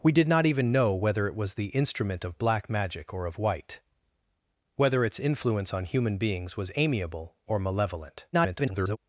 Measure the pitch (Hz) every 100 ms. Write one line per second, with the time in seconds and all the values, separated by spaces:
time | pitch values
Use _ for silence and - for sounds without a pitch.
0 | 160 156 156 165 160 135 123 131 117 95
1 | 107 104 101 107 101 - 101 135 143 -
2 | 101 90 92 - 117 110 - 107 98 85
3 | - 92 87 82 104 82 - - _ _
4 | _ _ _ _ _ _ _ - 139 127
5 | 113 - 139 147 123 107 98 95 90 131
6 | 117 98 110 90 90 - 92 139 156 117
7 | 85 82 80 _ - 107 95 98 101 85
8 | 76 - - 170 170 90 131 98 95 107